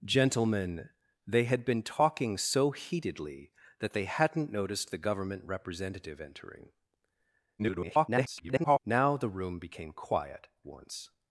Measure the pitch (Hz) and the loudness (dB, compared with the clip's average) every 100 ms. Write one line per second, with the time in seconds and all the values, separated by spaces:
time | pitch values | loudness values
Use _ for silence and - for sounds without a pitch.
0 | 101 135 131 120 113 104 92 85 - _ | 2 4 4 4 2 2 0 -6 -10 _
1 | _ _ - 117 120 123 117 113 107 - | _ _ 0 2 4 2 2 0 -2 4
2 | 151 - 120 98 - 139 143 139 - 175 | 4 4 -2 -2 0 2 2 0 -6 -4
3 | 104 80 76 69 71 _ - _ 107 107 | -4 -6 -10 -10 -16 _ -20 _ -4 -2
4 | 98 - 156 - 104 104 98 101 - 87 | -2 2 2 2 -2 -2 -2 -4 -6 -4
5 | 104 98 95 98 92 95 - 87 95 92 | -2 0 -2 -6 -6 -6 -6 -6 -6 -6
6 | 80 76 73 - - - - _ _ _ | -10 -12 -12 -14 -16 -16 -20 _ _ _
7 | _ _ _ _ _ - 107 90 87 151 | _ _ _ _ _ -4 -2 -2 2 2
8 | 156 120 131 - 85 - 156 143 - 120 | 4 2 0 -6 -2 0 4 4 4 4
9 | 139 143 120 95 92 87 87 - 80 - | 4 2 -2 -2 -4 -4 -8 -10 -12 -12
10 | - 92 71 - - _ 71 69 - - | -2 -2 -2 -12 -18 _ -18 -16 -14 -14
11 | - _ _ | -16 _ _